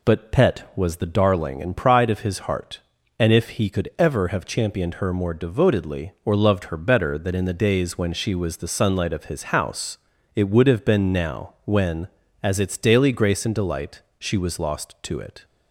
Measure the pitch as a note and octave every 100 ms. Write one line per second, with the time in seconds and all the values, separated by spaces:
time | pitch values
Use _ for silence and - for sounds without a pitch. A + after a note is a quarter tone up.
0 | - A2 - - A2 - - - F2 E2
1 | F2 F2+ G2 F#2 D2 C2+ E2+ - B2+ B2
2 | A#2+ G#2 G#2+ F#2 - C#2+ - - _ _
3 | _ _ A2 A2+ - - G#2 - F2+ -
4 | E3+ B2 F2 G2+ - - G#2+ G2+ F2 -
5 | F#2+ F2+ F2 D#2+ E2+ G#2 F#3 A2 D#2 C#2+
6 | D2+ _ - G#2 G#2+ F#2+ - D#2+ F2 B2
7 | D#2+ D2 F2 F2+ F#2 E2+ G#2 F#2+ F2 -
8 | F2 E2+ - F2+ F2 - E2+ - G#2 F#2+
9 | E2+ D#2 - D2 - D3+ D2 - - -
10 | _ _ _ - G2+ A2 C3 A#2 - G#2
11 | F#2+ F#2 E2 A1+ - _ - G#2 F#2 D#2+
12 | F#2+ _ _ _ G2+ G2 F#2+ - A#2 A#2
13 | C#3+ A#2 G#2 G2 A2+ G#2+ F#2+ C#2 D2 -
14 | _ _ - G#2 F2 - D#2 D2 - _
15 | - D2 G1+ - _ _ _